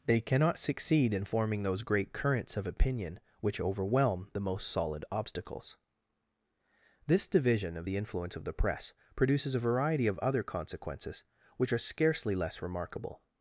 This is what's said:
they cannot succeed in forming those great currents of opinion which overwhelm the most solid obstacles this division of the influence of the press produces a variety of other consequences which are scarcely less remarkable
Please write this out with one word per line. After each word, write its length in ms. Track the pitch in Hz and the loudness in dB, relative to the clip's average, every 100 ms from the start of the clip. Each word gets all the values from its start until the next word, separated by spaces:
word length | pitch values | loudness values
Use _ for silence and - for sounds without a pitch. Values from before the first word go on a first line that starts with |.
they 160 | - 117 | 2 2
cannot 380 | - 135 160 - | 4 4 4 2
succeed 540 | - 139 - 156 120 | -2 -2 2 4 4
in 120 | 101 | 2
forming 380 | 101 113 110 104 | 0 0 0 0
those 200 | 98 95 | 0 -2
great 300 | - 104 95 | 2 0 2
currents 440 | - 143 131 - - | -2 0 0 -2 -4
of 80 | |
opinion 540 | 95 - 131 127 87 92 _ _ | -4 4 4 4 -6 -10 _ _
which 180 | 107 - | -4 0
overwhelm 720 | 85 98 98 127 135 90 92 | -2 -2 0 2 2 0 -6
the 60 | 101 | -4
most 280 | 98 92 - | -4 -2 -2
solid 380 | 95 80 76 - | -2 -2 -4 -4
obstacles 680 | 107 107 - - - - - _ _ _ _ _ _ _ _ _ _ _ _ - | -6 -4 -8 -8 -10 -10 -14 _ _ _ _ _ _ _ _ _ _ _ _ 2
this 200 | 185 - | 2 4
division 480 | 180 127 117 92 82 | 4 4 2 0 -4
of 120 | |
the 120 | 85 98 | -2 -2
influence 380 | 107 90 87 | -2 -4 -4
of 100 | 85 | -6
the 80 | - | -8
press 400 | - 107 73 - _ _ | 0 0 0 -8 _ _
produces 400 | - 131 143 143 | 0 2 2 0
a 40 | 131 | 0
variety 480 | 117 123 147 156 113 | 2 2 2 2 2
of 120 | 92 | 2
other 240 | 123 135 | 0 0
consequences 800 | - 90 78 80 - 69 - - _ _ _ - | -2 -6 -6 -8 -8 -8 -8 -10 _ _ _ -4
which 160 | 127 | 0
are 60 | 117 | 0
scarcely 560 | - - 160 156 110 | -2 2 0 2 0
less 260 | 92 80 - | 0 -2 -4
remarkable 600 | 87 87 87 - - - _ _ | -6 -6 -6 -8 -10 -12 _ _